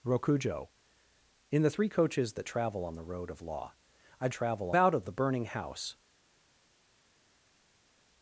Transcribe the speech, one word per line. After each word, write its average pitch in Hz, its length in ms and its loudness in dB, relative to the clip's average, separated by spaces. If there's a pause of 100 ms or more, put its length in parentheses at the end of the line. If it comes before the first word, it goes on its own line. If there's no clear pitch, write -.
ROKUJO. 123 640 2 (800)
In 151 100 4
the 151 80 6
Three 202 220 2
Coaches 147 440 2
That 98 120 -8
travel 104 400 -2
on 82 80 -6
the 82 100 -10
Road 90 260 -6
of 78 120 -10
Law 76 320 -8 (440)
I 131 140 -2
travel 110 440 -2
out 185 180 6
of 113 120 -2
the 104 60 -6
Burning 127 340 0
House 78 500 -8 (2250)